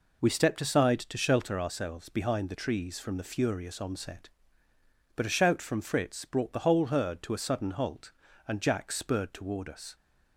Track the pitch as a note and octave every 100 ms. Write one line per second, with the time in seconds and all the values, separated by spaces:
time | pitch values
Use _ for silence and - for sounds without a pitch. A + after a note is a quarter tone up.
0 | _ _ A#2+ - D#3+ - C#3 D3+ B2+ A#2+
1 | - - - B2+ - F#2+ F2 - F2+ E2+
2 | - A2+ G2 A2 F#2+ F2+ - G#2+ F2+ -
3 | - F#2 F2+ - B2 F#2+ F2 - F#2+ F#2
4 | - F2+ - _ _ _ _ _ _ _
5 | _ - A2+ - F3+ E3+ - A2 - B2+
6 | F2+ - - C3 A2+ - E3 E3 C#3 C#3+
7 | F#2+ E2+ - G#2+ - C3 G2 F#2+ A#2 -
8 | - _ _ - - G#2+ C#3 G#2 - -
9 | - A#2 F#2+ - F#2+ G2 F#2 D2 - -
10 | _ _ _